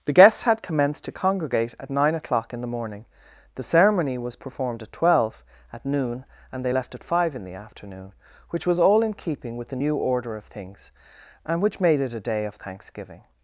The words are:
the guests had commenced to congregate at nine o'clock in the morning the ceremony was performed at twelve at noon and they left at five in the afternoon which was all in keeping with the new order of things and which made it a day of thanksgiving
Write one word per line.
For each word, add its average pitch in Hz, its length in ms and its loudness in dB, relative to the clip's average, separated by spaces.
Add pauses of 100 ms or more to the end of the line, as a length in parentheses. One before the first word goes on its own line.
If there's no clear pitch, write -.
the 147 80 -2
guests 196 300 10
had 226 200 0
commenced 147 420 0
to 135 60 -6
congregate 135 680 -2
at 131 120 -10
nine 147 260 2
o'clock 123 380 -2
in 120 80 -6
the 120 120 -4
morning 110 300 -6 (520)
the 131 80 -6
ceremony 170 540 2
was 120 200 -6
performed 123 440 -6
at 107 120 -14
twelve 143 500 2 (300)
at 117 100 -14
noon 131 400 -2 (300)
and 127 100 -8
they 127 80 0
left 127 240 -2
at 120 100 -12
five 170 300 0
in 104 120 -8
the 90 100 -10
afternoon 98 580 -14 (380)
which 170 160 -4
was 175 120 2
all 202 220 6
in 220 120 -2
keeping 127 440 -6
with 120 120 -8
the 131 140 -4
new 151 140 0
order 123 400 -2
of 107 100 -12
things 98 460 -14 (540)
and 170 180 -2
which 208 160 0
made 160 220 4
it 127 120 -2
a 113 80 -6
day 107 240 -2
of 104 100 -6
thanksgiving 95 680 -12 (200)